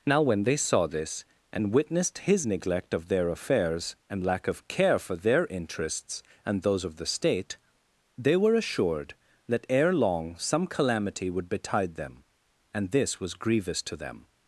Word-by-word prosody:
Now 145 +2 +5
when 105 -8 +3
they 130 +7 +3
saw - - +3
this 80 0 -5 0.3
and 105 -1 -1
witnessed 165 +6 +2
his 195 - +3
neglect 90 -3 -2
of 80 +2 -3
their 90 -3 +2
affairs 85 0 0
and 95 -2 -5
lack 95 0 -1
of - - -4
care - - +4
for - - -6
their - - +4
interests 85 -3 -5 0.2
and 100 -3 -1
those 100 -2 +1
of 80 -4 -7
the 80 - -9
state, - - 0 0.6
they 140 +7 +4
were 215 +4 +5
assured 80 - -1 0.3
that 120 -1 -1
ere 145 +8 +5
long 85 - +1
some 150 - 0
calamity 110 - 0
would 90 -1 -5
betide 95 -6 -2
them 65 -4 -11 0.5
and 100 -3 -3
this 140 - +2
was 95 -2 -5
grievous 110 +2 0
to - - -8
them. - - -12
100 Hz, 170 wpm, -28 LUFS, 85-140 Hz, 0.6 s, Now